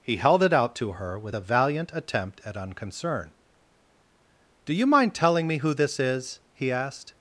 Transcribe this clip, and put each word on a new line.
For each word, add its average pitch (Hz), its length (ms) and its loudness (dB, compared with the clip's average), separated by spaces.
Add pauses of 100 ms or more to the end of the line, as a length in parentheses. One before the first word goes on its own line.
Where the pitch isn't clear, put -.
He 117 160 -2
held 160 240 4
it 185 100 4
out 123 260 2
to 104 160 -4
her 92 260 -8
with 107 160 -10
a 104 80 -6
valiant 131 540 0
attempt 104 520 -6
at 104 100 -12
unconcern. 95 800 -8 (1300)
"Do 147 100 -4
you 202 120 2
mind 277 300 4
telling 165 320 4
me 160 100 0
who 151 160 0
this 147 260 0
is?" 131 400 -2 (140)
he 131 180 -2
asked. 131 500 -6